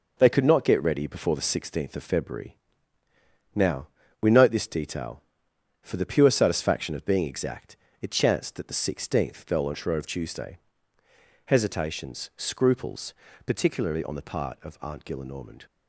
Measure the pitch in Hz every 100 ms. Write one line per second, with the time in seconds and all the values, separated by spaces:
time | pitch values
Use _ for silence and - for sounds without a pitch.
0 | _ _ 127 143 135 160 - 92 78 71
1 | 73 - 87 73 - - - 82 71 -
2 | - 87 - 60 52 _ _ _ _ _
3 | _ _ _ _ _ 104 95 67 69 _
4 | _ _ 110 120 123 107 - 82 73 73
5 | 58 58 _ _ _ _ _ _ - 90
6 | 90 - 139 - 104 82 - 82 - 73
7 | 85 95 76 64 71 60 _ - _ _
8 | 98 - 131 90 - - - - - -
9 | - 123 80 - - 82 71 73 - 80
10 | - 90 80 - 58 92 _ _ _ _
11 | _ _ _ _ - 135 107 95 80 -
12 | 67 - - - - - 127 127 - -
13 | - _ - - - - 170 - 95 78
14 | - 73 - 80 67 - 82 - 76 73
15 | - 69 67 67 55 55 - _